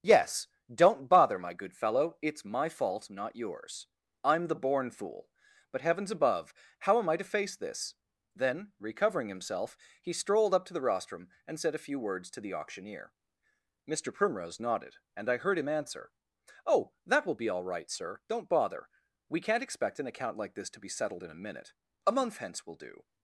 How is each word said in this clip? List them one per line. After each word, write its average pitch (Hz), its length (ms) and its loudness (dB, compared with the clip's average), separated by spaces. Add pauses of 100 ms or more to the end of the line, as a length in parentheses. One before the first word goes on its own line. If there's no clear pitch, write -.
"Yes. 175 440 6 (260)
Don't 147 340 6
bother, 147 300 8
my 87 160 -6
good 90 220 -12
fellow, 127 460 2
it's - 240 -4
my 123 240 -2
fault, 107 400 -4
not 101 260 -8
yours. - 500 -8 (380)
I'm 165 240 4
the 160 80 0
born 131 340 0
fool. 82 400 -12 (420)
But 127 100 -6
heavens 170 280 0
above! 123 460 2 (240)
how 208 180 4
am 220 100 2
I 160 100 2
to 190 60 -6
face 196 320 -4
this?" - 380 -8 (420)
Then, 131 440 -2
recovering 131 500 -2
himself, 95 480 -6 (240)
he 180 100 -8
strolled 202 440 2
up 180 100 2
to 185 80 -16
the 165 80 -4
rostrum 92 480 -2 (160)
and 156 140 -10
said 156 160 -2
a 151 80 -10
few 143 160 -6
words 95 320 -4
to - 100 -12
the 98 140 -6
auctioneer. 82 580 -12 (720)
Mister - 260 -4
Primrose 104 480 -2
nodded, 110 380 -4 (180)
and 110 140 -4
I 123 80 2
heard 180 220 0
him 139 100 -2
answer: - 440 -6 (520)
"Oh, - 280 2 (120)
that 247 220 2
will 165 80 -2
be 117 140 -2
all 90 140 -2
right, 87 280 -6
sir, 92 360 -8
don't - 220 -4
bother. 101 400 2 (400)
We 160 100 -2
can't 220 220 0
expect - 380 -4
an 139 80 -4
account 117 280 -6
like 101 200 -8
this 98 160 -8
to - 80 -20
be 101 100 -14
settled - 340 -4
in 85 100 -12
a 85 120 -14
minute. 90 300 -12 (320)
A 202 60 6
month 247 260 -2
hence - 280 -10
will 85 100 -14
do." - 280 -18 (200)